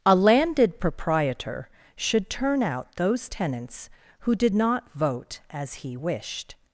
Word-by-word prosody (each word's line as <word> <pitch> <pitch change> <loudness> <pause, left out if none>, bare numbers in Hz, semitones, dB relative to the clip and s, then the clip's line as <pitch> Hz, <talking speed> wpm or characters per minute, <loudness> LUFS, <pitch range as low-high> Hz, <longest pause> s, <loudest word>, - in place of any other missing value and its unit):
"A 190 - +9
landed 235 - +5
proprietor 160 -5 -1 0.3
should 220 -3 +1
turn 275 0 +1
out 130 - -4
those 205 +8 0
tenants 125 - -6 0.3
who 235 -1 +2
did 235 -3 +2
not 230 +4 +1
vote 140 -5 -3
as 145 -3 -8
he 125 -3 -10
wished." 160 +5 -6
185 Hz, 135 wpm, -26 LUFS, 145-235 Hz, 0.3 s, A